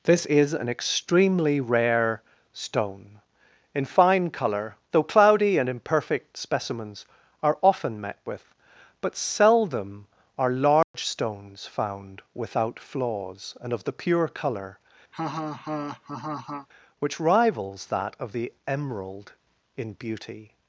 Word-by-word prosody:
This 170 +1 +5
is 145 +1 +4
an 120 -7 -3
extremely 170 +3 +3
rare 115 -2 +2 0.3
stone 100 0 -5 0.5
in 140 -1 -1
fine 180 +3 +5
colour, 105 -4 -3 0.2
though 160 - +5
cloudy 210 +2 +6
and 125 - +1
imperfect 120 -4 -2
specimens 105 -3 -5 0.4
are 150 0 +2
often 190 - +3
met 100 0 -8
with, - - -11 0.5
but - - -4
seldom 195 - +3 0.3
are 130 -1 +2
large 145 +5 +3
stones 100 -2 -5
found 100 -2 -6
without 115 -1 -3
flaws 100 -8 -6
and 125 0 -8
of 115 -5 -3
the - - -3
pure 170 -2 +1
colour, 100 - -6 2.2
which 145 +3 -4
rivals 165 - +2
that 100 +2 -4
of 125 -5 -9
the 120 0 -5
emerald 105 -9 -6 0.4
in 110 - -8
beauty. 110 0 -11
120 Hz, 115 wpm, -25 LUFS, 105-160 Hz, 2.2 s, cloudy